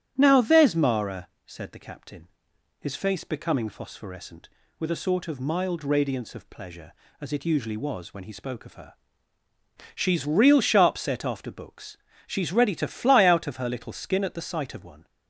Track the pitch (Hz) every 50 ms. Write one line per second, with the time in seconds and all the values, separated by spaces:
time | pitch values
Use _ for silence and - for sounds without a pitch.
0 | _ _ _ - 277 285 277 262 226 226 320 320 311 214 160 165 151 127 113 107
1 | 104 98 95 92 87 _ _ _ _ - - - 104 90 - 95 - - 92 -
2 | _ - 107 85 82 _ _ _ _ _ _ _ _ _ _ _ - 143 - -
3 | - 196 190 165 - _ 165 139 - 170 151 127 113 107 - - 117 - - -
4 | - 98 90 87 - - 82 80 - _ _ _ _ _ _ _ 160 147 170 -
5 | - 190 185 180 - 170 147 123 127 147 160 180 185 185 175 156 151 139 147 147
6 | 143 139 131 127 117 - - 113 - _ - - 101 90 82 82 80 78 _ _
7 | _ _ _ _ 147 120 147 139 - 170 160 143 113 110 107 107 131 147 120 90
8 | 87 - - 101 92 104 104 - - 135 127 113 - - - 82 76 - - _
9 | _ _ _ _ _ _ _ _ _ _ _ _ _ _ _ - - - _ -
10 | - 190 180 156 123 147 151 180 247 285 294 277 - - - 208 180 165 - -
11 | - 151 127 - - 135 113 - - 113 95 - - - _ - - - - _
12 | _ _ _ _ _ _ - 196 180 131 170 226 247 214 175 - - 131 - -
13 | - 254 269 233 190 180 175 165 - 151 131 - 127 120 123 120 - 120 - -
14 | - - 185 196 202 180 - 170 - - - 165 139 - - 101 92 90 76 78
15 | 85 _ _ _ _